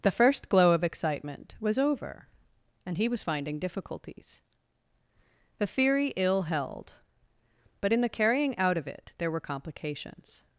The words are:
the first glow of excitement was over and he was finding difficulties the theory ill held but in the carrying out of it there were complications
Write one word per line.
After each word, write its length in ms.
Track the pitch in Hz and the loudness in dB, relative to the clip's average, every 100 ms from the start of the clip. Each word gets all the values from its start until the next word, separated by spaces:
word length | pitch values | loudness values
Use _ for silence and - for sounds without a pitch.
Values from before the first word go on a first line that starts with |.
the 80 | 190 | 0
first 380 | - 240 277 - | 6 4 4 4
glow 220 | 190 180 | 6 8
of 120 | 170 | 6
excitement 720 | 165 - 160 147 147 - - - | 2 -2 -2 -2 -6 -10 -16 -6
was 180 | 214 214 | -2 2
over 500 | 285 285 - - - _ _ _ _ _ | 2 0 -6 -12 -20 _ _ _ _ _
and 120 | - 165 | -8 -2
he 100 | 233 | -2
was 140 | 233 | -2
finding 400 | - 151 143 147 | -4 -4 -4 -4
difficulties 840 | 175 - - - - - - - _ _ _ _ _ _ _ _ _ _ _ _ | -6 -6 -8 -12 -12 -16 -18 -20 _ _ _ _ _ _ _ _ _ _ _ _
the 80 | 208 | -4
theory 480 | - 262 277 285 - | 2 2 2 0 0
ill 280 | 185 190 | 2 2
held 500 | 160 156 131 50 - - _ _ _ _ _ _ _ _ | 0 -2 -4 -10 -14 -20 _ _ _ _ _ _ _ _
but 100 | 202 | 0
in 80 | 233 | 2
the 80 | 240 | 0
carrying 500 | - 220 254 285 - | 2 2 2 0 0
out 200 | 185 170 | 0 0
of 100 | 147 | -4
it 240 | - - - | -12 -18 -6
there 120 | 170 | -4
were 120 | 160 | -4
complications 1000 | - 139 160 - 151 143 - - - - _ | -6 -8 -8 -8 -8 -8 -10 -16 -20 -20 _